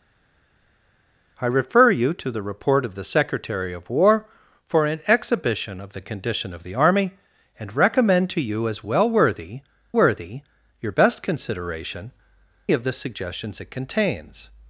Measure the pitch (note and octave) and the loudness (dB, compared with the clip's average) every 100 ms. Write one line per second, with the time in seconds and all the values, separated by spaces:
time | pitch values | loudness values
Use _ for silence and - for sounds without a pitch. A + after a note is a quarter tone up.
0 | _ _ _ _ _ _ _ _ _ _ | _ _ _ _ _ _ _ _ _ _
1 | _ _ _ _ B2 C3 B2+ A#3 B3+ D3+ | _ _ _ _ 0 0 2 4 6 4
2 | B2 E3+ C3+ A2 G2+ G2 - C#3 B2+ G2 | 0 -2 -6 -6 -6 -4 2 2 0 -8
3 | F#2+ D#3 D3 B2+ - G2+ F#2 F2 - B2+ | -2 0 0 -4 -4 -4 -4 -6 -4 4
4 | G3 A3 - _ _ _ _ D#3+ D3+ D#3 | 4 4 -2 _ _ _ _ 2 2 -2
5 | - A#3 - G#3 B2 A2 - F#2 G2 F#2+ | 2 0 2 -2 0 -2 -6 -10 -10 -12
6 | - G#2 A2 A2 G2+ F2 F2+ G#2+ D#3+ G3 | -10 -6 -4 -4 -6 -10 -8 2 4 4
7 | F#3+ _ _ _ _ _ G2+ A2+ G3+ C4 | 0 _ _ _ _ _ -6 2 2 4
8 | A3 F3+ F#3 - A#2 G#2+ A2+ G#2+ G2+ C3+ | 4 4 2 -2 -2 0 -2 -4 0 2
9 | A#3 A3+ C#3 F2+ E2+ B2 _ _ _ A#3 | 4 4 4 2 -10 -14 _ _ _ 2
10 | D#3+ G#2 F2 B2 _ _ _ _ A2+ G2 | 2 2 -8 -12 _ _ _ _ -4 4
11 | G#3 - - D#3 - F#2 F2 D#2+ E2 F#2+ | 4 4 -4 -4 -4 -6 -6 -8 -8 -10
12 | A2+ _ _ _ _ _ - C#3+ B2 - | -14 _ _ _ _ _ -2 0 0 -6
13 | C3+ - F2+ - A2 - F2+ B2+ C3 - | -10 -8 -8 -8 -10 -10 -10 -10 -6 -2
14 | G3+ F#2+ D2 - - - | -2 -4 -10 -14 -16 -20